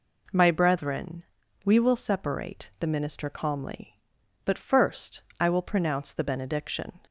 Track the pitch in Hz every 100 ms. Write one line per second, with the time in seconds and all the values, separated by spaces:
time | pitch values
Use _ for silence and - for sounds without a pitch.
0 | _ _ _ 180 175 160 180 180 143 135
1 | - 170 - _ _ _ 196 220 240 240
2 | - 196 143 139 50 - - _ 160 151
3 | 147 - 147 - 156 143 135 - - _
4 | _ _ _ _ - 190 - 262 185 -
5 | - - _ - 175 180 175 196 165 139
6 | - - 160 135 131 151 - - - -
7 | _